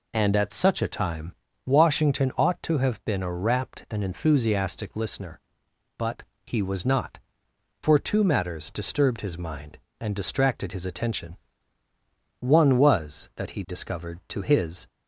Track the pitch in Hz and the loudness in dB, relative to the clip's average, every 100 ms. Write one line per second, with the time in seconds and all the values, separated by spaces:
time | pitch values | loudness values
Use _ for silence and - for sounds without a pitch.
0 | _ 117 104 104 101 - 190 - 98 - | _ 0 2 2 0 2 2 2 -4 -2
1 | 92 80 80 - _ _ - 139 160 - | -4 -4 -10 -14 _ _ 0 4 4 4
2 | 151 - 131 - 151 180 - 156 131 117 | 2 2 0 2 0 0 -2 0 0 -2
3 | - 98 92 87 101 127 131 - - 107 | -4 -2 -2 -2 0 0 -2 -12 -6 -2
4 | 98 - 156 147 113 101 95 - 101 107 | -2 0 2 2 2 0 0 -4 -8 -4
5 | 110 - 90 - _ _ _ _ _ - | -4 -4 -8 -12 _ _ _ _ _ -6
6 | 113 - - _ - 113 98 95 123 135 | -6 -6 -16 _ -6 -2 -2 -2 0 0
7 | 90 - _ _ _ _ _ _ - 151 | -2 -14 _ _ _ _ _ _ 4 4
8 | - 214 202 123 87 80 - - - - | 4 2 4 2 0 -6 -8 -4 -2 2
9 | 139 120 101 82 82 73 73 - _ _ | 0 0 -6 -4 -6 -8 -12 -18 _ _
10 | 110 101 95 - 135 - 92 95 90 - | -6 -2 -2 2 0 0 -6 -6 -6 -4
11 | 117 - 82 82 _ _ _ _ _ _ | -4 -4 -8 -16 _ _ _ _ _ _
12 | _ _ _ _ 123 151 147 123 147 95 | _ _ _ _ 4 6 6 6 4 4
13 | 76 - - - 98 - 92 90 - 87 | -2 -10 -10 -8 -8 -6 -6 -6 -6 -6
14 | 85 85 _ - 95 139 82 90 - _ | -6 -10 _ -8 0 0 0 -6 -12 _